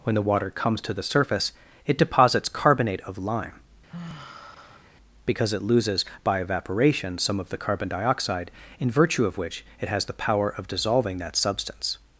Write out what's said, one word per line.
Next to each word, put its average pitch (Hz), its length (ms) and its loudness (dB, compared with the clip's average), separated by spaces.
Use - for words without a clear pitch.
When 113 120 0
the 104 120 2
water 98 220 2
comes 110 320 0
to 101 140 -6
the 95 80 -6
surface - 480 2
it 143 120 0
deposits 123 520 6
carbonate 123 520 2
of 95 180 -10
lime, 104 400 -4
because 107 300 0
it 98 80 -2
loses 107 420 2
by 95 180 2
evaporation 95 760 0
some 101 220 -2
of 90 80 -6
the - 100 -8
carbon 101 300 -2
dioxide 90 640 -2
in 127 120 0
virtue 147 340 4
of 90 120 -2
which 85 260 -8
it 98 80 -6
has 98 180 -2
the - 140 -10
power 104 300 2
of 98 180 -10
dissolving 104 520 0
that 85 180 -6
substance. - 600 -4